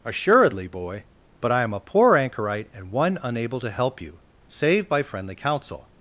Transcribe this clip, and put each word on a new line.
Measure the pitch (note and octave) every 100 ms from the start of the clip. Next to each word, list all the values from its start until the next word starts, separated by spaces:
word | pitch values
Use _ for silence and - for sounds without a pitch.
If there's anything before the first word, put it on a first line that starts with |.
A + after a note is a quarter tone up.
"Assuredly, | A#2 G#2 - A#3+ G3 G2 F#2
boy. | F#2 F2 G#2 - _ _ _
But | A#2+
I | B2
am | A#2
a | G2+
poor | - G3 B3
anchorite | E3 C3 - G#2+ G#2 A2
and | G2+ F#2
one | A2+ E3+ F#3+
unable | B2+ A#2 A#2 B2
to | A#2+
help | G2 B2+ -
you, | D#2+ D#2 _ _ _
save | - D3 G3+ G3
by | C#3+
friendly | C#3 G2 F#2+
counsel. | F#2 D3 D3 - C#2+ - _